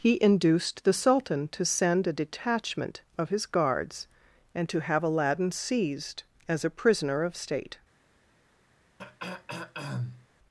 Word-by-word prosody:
He 235 0 +5
induced 180 -5 +4
the 195 - +6
sultan 215 - +2
to 185 - -4
send 180 +1 +3
a 170 - +1
detachment 215 - -4 0.2
of 165 - -2
his 205 +3 -1
guards - - -1 0.5
and 170 -1 -2
to 170 - -1
have 155 0 0
Aladdin 160 +2 +1
seized 175 - -3 0.2
as 165 -2 -1
a 165 - +1
prisoner 155 -6 +2
of 175 +1 -2
state. - - -6
170 Hz, 120 wpm, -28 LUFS, 155-200 Hz, 0.5 s, the